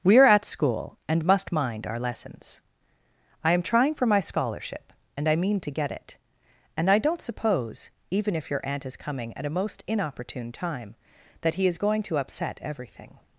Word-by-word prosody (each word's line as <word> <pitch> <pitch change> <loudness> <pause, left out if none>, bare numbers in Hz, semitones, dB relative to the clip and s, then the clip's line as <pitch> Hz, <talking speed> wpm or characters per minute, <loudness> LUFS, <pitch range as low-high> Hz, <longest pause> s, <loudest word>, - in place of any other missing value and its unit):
We 200 +6 +8
are 270 - +12
at 210 -4 +8
school 130 -8 +1
and 160 +1 +1
must 195 +3 +4
mind 125 -9 -2
our 115 +2 -4
lessons. 120 -1 -4 0.8
I 160 - +5
am 175 - +3
trying 235 - +3
for 255 -5 0
my 205 -2 +5
scholarship, 190 - -3 0.2
and 150 +2 0
I 155 - +5
mean 195 +5 +1
to 160 - -2
get 145 0 -2
it. - - -11 0.6
And 165 +4 +1
I 200 - +8
don't 310 +9 0
suppose, 205 - -1 0.2
even 205 +1 0
if 160 - -5
your 140 - -1
aunt 140 0 -4
is 130 - -2
coming 125 -6 -6
at - - -6
a - - -1
most 185 +7 -2
inopportune 135 - -4
time, 120 - -6 0.5
that 165 -1 +1
he 190 0 +3
is 175 -2 0
going 210 +3 +1
to 165 -6 -2
upset 140 - -1
everything." 145 -5 -10
165 Hz, 195 wpm, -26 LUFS, 140-205 Hz, 0.8 s, are